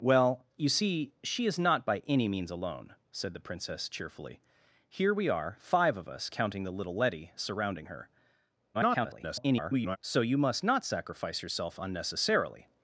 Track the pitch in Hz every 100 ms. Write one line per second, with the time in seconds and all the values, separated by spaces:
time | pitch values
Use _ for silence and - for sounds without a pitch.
0 | 120 131 127 - _ - 147 - 208 170
1 | 139 _ - - 226 175 175 143 117 101
2 | - 139 110 98 87 87 90 65 50 -
3 | _ - 98 85 - 87 - 80 - -
4 | 78 - 67 - _ _ _ _ _ -
5 | 190 208 180 87 78 101 - 175 170 98
6 | 76 67 - - 107 98 95 95 90 90
7 | 123 80 90 - - 190 101 87 87 73
8 | - _ _ _ _ _ _ - 233 208
9 | 101 55 80 - 139 123 78 131 104 95
10 | - - 117 139 139 120 208 262 - 90
11 | - 82 85 - 87 - 85 - 92 95
12 | - 151 - 214 80 53 - _